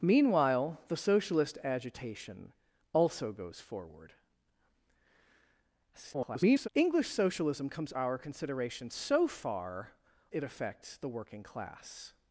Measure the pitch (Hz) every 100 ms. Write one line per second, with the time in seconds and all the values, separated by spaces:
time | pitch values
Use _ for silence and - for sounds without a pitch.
0 | 170 254 277 180 135 127 147 156 - 165
1 | - 208 - 165 143 - 135 127 123 -
2 | 120 104 - 95 92 _ _ _ _ 160
3 | 165 - 110 101 90 - - 101 85 78
4 | 80 _ _ _ _ _ _ _ _ _
5 | _ _ _ _ _ _ _ _ _ -
6 | - - - 117 190 277 - 285 339 330
7 | - - 190 - 156 143 139 - 151 131
8 | 127 127 147 139 143 135 120 - 120 -
9 | - 285 339 - 131 98 90 90 110 _
10 | _ _ _ 160 139 - 110 - - -
11 | 139 117 107 107 101 120 101 - - -
12 | - _ _